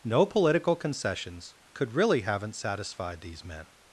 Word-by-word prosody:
No 125 +10 +5
political 170 -4 +3
concessions 95 - -5 0.2
could - - -3
really 185 - +4
haven't 105 +1 -4
satisfied 95 -5 -6
these 85 -2 -14
men. 80 -3 -14
105 Hz, 140 wpm, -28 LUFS, -, 0.2 s, No